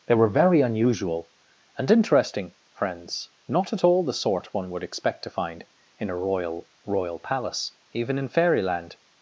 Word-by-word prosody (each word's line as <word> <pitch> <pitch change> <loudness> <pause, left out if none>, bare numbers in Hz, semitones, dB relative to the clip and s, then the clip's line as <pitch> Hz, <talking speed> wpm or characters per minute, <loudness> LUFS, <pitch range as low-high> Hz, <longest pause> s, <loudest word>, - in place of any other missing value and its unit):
They 120 - +6
were 115 -1 +6
very 165 - +6
unusual 110 -9 0 0.5
and 135 - -3
interesting 210 - +4 0.2
friends, 85 -2 -5 0.2
not 185 +4 0
at 185 - -3
all 175 +1 +6
the - - -2
sort - - -1
one 95 -2 -4
would 90 0 -7
expect - - -3
to - - -6
find - - -6 0.3
in 105 - -5
a 90 - -3
royal 90 -3 -3 0.2
royal 85 -2 -2
palace, - - -3 0.2
even 120 +4 -2
in 135 -1 -3
Fairyland. 95 - +1
105 Hz, 165 wpm, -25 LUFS, 90-135 Hz, 0.5 s, They